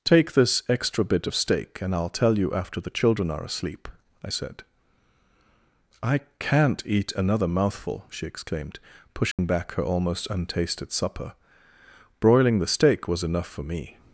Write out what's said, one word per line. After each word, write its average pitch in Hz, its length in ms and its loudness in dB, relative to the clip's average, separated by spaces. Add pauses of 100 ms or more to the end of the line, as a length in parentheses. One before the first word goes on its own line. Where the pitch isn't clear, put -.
"Take 165 300 6
this - 340 4
extra 120 380 0
bit 90 220 0
of 101 80 -6
steak - 460 -4
and 95 140 -2
I'll 87 140 -2
tell 113 280 2
you 95 160 0
after - 280 -6
the - 80 -10
children 101 420 2
are 76 120 -6
asleep," - 440 -8 (360)
I - 60 -8
said. - 360 -8 (1400)
"I 135 200 0 (160)
can't 143 480 2
eat 104 260 0
another 101 360 0
mouthful," 90 640 -2
she - 160 -10
exclaimed, - 540 -10 (340)
pushing - 320 -2
back 87 260 -2
her - 120 -4
almost 90 460 -2
untasted 87 640 -4
supper. - 420 -6 (840)
"Broiling 117 400 6
the 82 80 0
steak - 400 4
was 87 140 0
enough 85 260 -2
for - 140 -12
me." 76 360 -8 (160)